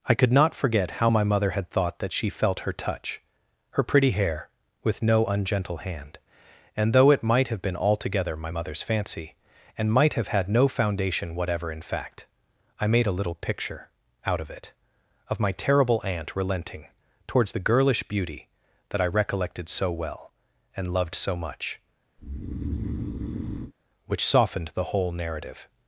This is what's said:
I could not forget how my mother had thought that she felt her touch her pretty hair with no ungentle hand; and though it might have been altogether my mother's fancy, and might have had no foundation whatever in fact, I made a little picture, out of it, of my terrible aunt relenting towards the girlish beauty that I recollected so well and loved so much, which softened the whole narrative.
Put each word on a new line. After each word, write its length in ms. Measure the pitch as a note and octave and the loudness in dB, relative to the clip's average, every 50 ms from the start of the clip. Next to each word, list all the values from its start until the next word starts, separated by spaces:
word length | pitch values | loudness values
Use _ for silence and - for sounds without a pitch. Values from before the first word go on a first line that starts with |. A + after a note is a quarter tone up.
| _ | _
I 100 | - A#2+ | 2 4
could 160 | - B2+ A2+ | 4 6 4
not 240 | A#2+ C#3 D3+ D#3+ - | 6 4 4 4 2
forget 360 | - - B2+ A2 G#2 F#2 - | -2 -2 0 2 0 0 0
how 200 | - - A#2 A#2 | -2 0 2 4
my 140 | A2+ A2 G#2 | 4 4 4
mother 280 | G#2 G#2 G2+ G2+ F#2+ | 4 2 2 2 2
had 180 | - G#2 F2+ _ | 0 -2 -4 _
thought 300 | - G2+ F2+ F2 - _ | 0 0 0 0 -2 _
that 140 | - F#2+ - | -6 -4 -4
she 160 | - - G2+ | -2 -2 -4
felt 320 | - - - G2+ F#2 - | -2 0 0 0 0 0
her 120 | - G2 F#2 | -4 -6 -6
touch 480 | - - - E2+ - - - - - _ _ _ _ _ _ _ _ _ _ | -4 -4 -4 -4 -4 -8 -10 -10 -10 _ _ _ _ _ _ _ _ _ _
her 120 | - - B2 | -2 -2 0
pretty 280 | - - C#3+ C3+ C3 | 4 4 4 4 4
hair 380 | G2 G#2 G2+ E2+ D#2+ D#2 - _ _ _ _ _ _ _ _ | 2 2 0 0 0 -4 -8 _ _ _ _ _ _ _ _
with 200 | A2+ G#2 - A2+ | -2 0 2 2
no 200 | A2 A2+ A2 A2+ | 2 4 4 4
ungentle 520 | G#2 G2+ G#2 G2 - G#2 G2 F#2 - F2 | 2 0 0 0 0 -2 -2 -2 -4 -6
hand; 400 | E2 - F#2+ E2+ D2 C#2 D2 - - _ _ _ _ - - - - _ _ _ | -6 -4 -6 -6 -6 -10 -14 -18 -20 _ _ _ _ -20 -20 -20 -20 _ _ _
and 180 | - G#2+ A2+ A2+ | 0 0 4 6
though 180 | C3 C3+ C#3+ | 8 8 8
it 100 | D3 - | 6 6
might 280 | - A2+ A2+ C3 C3 - | 4 2 4 2 2 0
have 120 | A#2 F#2 | -2 -2
been 160 | - F#2+ F2+ | -2 -2 -2
altogether 580 | E2 F2+ G#2 G#2+ - - G#2 G2 G2 F2+ E2+ D#2+ | 2 2 2 2 2 0 -2 0 0 0 -2 -4
my 140 | D#2 D#2+ | -4 -6
mother's 340 | D#2+ E2 E2 D#2+ D#2+ D2+ - | -4 -4 -4 -4 -4 -4 -6
fancy, 540 | - - A2 G#2+ G2+ - - - D#2+ - _ _ _ _ _ _ _ - _ | -2 0 -2 0 2 0 0 0 -2 -12 _ _ _ _ _ _ _ -16 _
and 160 | - A2 A2 | -2 0 2
might 200 | A2 B2+ D3 D3+ | 4 4 4 4
have 160 | - B2+ G#2 - | 2 0 -2 0
had 180 | - G2+ F#2 | 0 0 0
no 220 | F2+ G#2 A#2+ C3+ C3 | 2 2 4 2 2
foundation 680 | - - A2+ G#2+ G2+ F#2+ F#2+ F#2+ - - - E2+ E2 | 2 0 0 0 0 0 -2 -2 -2 -2 -4 -4 -4
whatever 360 | E2+ F2 F2 F2 E2 E2+ E2 | -4 -2 -2 -2 -2 -4 -6
in 100 | D#2 D#2 | -8 -8
fact, 460 | - - F2 D#2 - - _ - - _ _ _ _ _ _ _ _ _ _ - | -6 -6 -6 -6 -6 -10 _ -20 -20 _ _ _ _ _ _ _ _ _ _ -2
I 80 | G#2+ | 0
made 200 | G#2+ A2+ A#2+ A#2 | 2 4 4 2
a 40 | G#2 | 2
little 240 | F#2 F2+ G2 F2 E2+ | 0 0 -2 -4 -4
picture, 560 | _ - - A2 - - - D#2+ D2+ - _ _ _ _ _ _ _ _ | _ -6 -6 -6 -4 -6 -8 -8 -12 -14 _ _ _ _ _ _ _ _
out 140 | G2 F2+ E2 | -2 -2 -2
of 100 | D#2 D2+ | -4 -8
it, 240 | D#2 D2+ - - _ _ _ _ _ _ _ _ _ _ _ | -12 -14 -14 -18 _ _ _ _ _ _ _ _ _ _ _
of 140 | - A2 - | -6 -2 0
my 100 | A2 G2 | 0 -2
terrible 500 | F#2 - - - C#3 C#3+ C3 A#2+ A#2 G#2+ - | -2 -2 0 2 4 4 4 4 2 0 0
aunt 320 | G2 F2+ E2+ E2 - - | -2 -4 -4 -6 -6 -4
relenting 500 | G2 F#2+ F#2+ F#2+ F2+ E2 - - D#2 D#2 - _ _ _ _ _ _ _ | -2 -2 0 -2 -2 -4 -6 -10 -10 -16 -18 _ _ _ _ _ _ _
towards 260 | - - C3 A2+ - | 0 2 2 2 2
the 100 | - G#2 | 0 -2
girlish 420 | F2+ - A2+ C3 C3+ C#3 B2+ - | 0 2 2 4 4 4 2 0
beauty 460 | - _ G#2+ G2+ F#2 D#2+ D2+ C#2+ - _ _ _ _ _ _ _ _ _ | -2 _ -2 -2 -2 -2 -6 -12 -14 _ _ _ _ _ _ _ _ _
that 100 | - F#2+ | -2 0
I 60 | F#2 | 0
recollected 640 | F2+ E2+ G#2+ G#2 - - F#2+ F#2 F2 _ - E2+ - | 2 2 0 0 2 0 -2 -2 -4 _ -8 -4 -2
so 200 | - - G2 F2+ | 0 0 0 0
well 400 | F2 D#2+ D#2+ D#2 C#2 - - - _ _ _ _ _ _ _ _ _ | 0 -2 -6 -6 -6 -10 -16 -20 _ _ _ _ _ _ _ _ _
and 160 | - F#2 F2+ | -6 -4 0
loved 220 | F2 F#2 F2+ E2 - | 0 0 0 0 -2
so 200 | - - - F2+ | -2 -2 -2 -2
much, 460 | F2 E2+ D#2 - _ - - - - _ _ _ _ _ _ _ _ - - C2+ B1 - - - - - - - - - - - - - - - - - - - - - - - - - - _ _ _ _ _ _ _ | -2 -4 -8 -8 _ -8 -10 -10 -12 _ _ _ _ _ _ _ _ -12 -12 -10 -10 -8 -8 -8 -6 -4 -4 -4 -4 -4 -4 -4 -4 -6 -6 -6 -6 -6 -6 -6 -6 -6 -6 -6 -8 -10 -12 _ _ _ _ _ _ _
which 200 | - F#2+ - - | -6 -2 0 2
softened 420 | - - C3 A2+ - - F#2 E2 - | 4 6 4 4 4 0 -6 -6 -4
the 220 | - F#2 F2+ - | -4 -4 -4 -2
whole 220 | - G2 F#2 F2+ | 0 0 0 0
narrative. 560 | E2+ E2+ E2+ E2 D#2+ D2+ - C2+ B1+ - - _ _ _ _ | -2 -2 -4 -4 -4 -6 -8 -10 -14 -14 -18 _ _ _ _